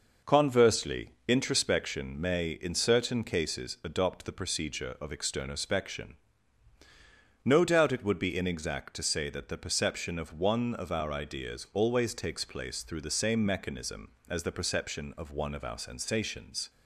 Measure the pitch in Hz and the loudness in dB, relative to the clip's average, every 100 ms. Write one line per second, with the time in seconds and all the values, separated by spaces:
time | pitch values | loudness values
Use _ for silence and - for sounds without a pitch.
0 | _ _ - 143 147 123 117 - 73 64 | _ _ 4 6 8 8 8 6 -2 -6
1 | 57 _ - 127 - 139 - 87 - 78 | -8 _ 2 2 4 0 2 0 0 -6
2 | 65 71 90 87 82 - 90 85 - 120 | -6 -4 0 0 0 -4 -4 0 4 4
3 | 120 123 107 92 76 - 62 - - 82 | 4 -2 0 0 0 -4 -8 -8 -4 0
4 | 92 - - - 92 - 76 - 65 - | 0 0 -10 -6 -4 -2 -4 -4 -8 -8
5 | 76 73 - 71 67 71 - 98 - - | -8 -6 -4 -4 -6 -6 -2 -2 -2 -10
6 | - - _ _ _ _ - _ - - | -12 -18 _ _ _ _ -20 _ -20 -20
7 | - - _ _ 113 151 170 170 147 127 | -20 -20 _ _ 6 6 8 6 6 2
8 | 98 90 95 92 90 82 80 69 - - | 0 2 2 2 0 0 -2 -4 -6 -6
9 | - 87 73 69 - 82 90 - 101 - | -2 0 -2 -6 -8 -8 -4 0 0 0
10 | - 85 78 78 95 117 120 113 85 82 | -6 -6 -6 0 2 2 0 -4 -4 -2
11 | 76 73 73 69 62 64 - 98 113 123 | -2 -4 -6 -8 -8 -10 -4 0 2 2
12 | 117 - 87 - - 69 64 - - 82 | 0 -2 -6 -4 -8 -8 -8 -8 -6 -6
13 | 73 - 107 113 101 92 - 65 - 52 | -2 0 2 2 2 0 -4 -8 -8 -10
14 | - _ - 87 92 90 87 90 - - | -14 _ -6 -2 -2 -4 -2 -2 -2 -8
15 | 71 - 73 71 73 71 62 58 - 62 | -8 -10 -8 -4 -4 -4 -6 -8 -10 -8
16 | - 113 104 - - - - _ | -2 -2 -2 -8 -10 -8 -8 _